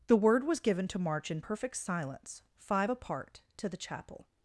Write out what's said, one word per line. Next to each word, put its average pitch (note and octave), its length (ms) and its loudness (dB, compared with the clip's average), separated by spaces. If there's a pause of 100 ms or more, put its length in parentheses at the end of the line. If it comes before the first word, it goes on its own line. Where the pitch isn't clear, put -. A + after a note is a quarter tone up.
The A#3 100 8
word A3 260 6
was D#4 160 0
given F#3 300 0
to G3 100 -4
march D#3 320 -2
in D#3+ 100 -2
perfect G#3+ 380 -6
silence, - 640 -6 (140)
five G3+ 340 0
apart, - 540 -6 (140)
to G#3+ 120 -6
the F3 100 -6
chapel. - 480 -12 (200)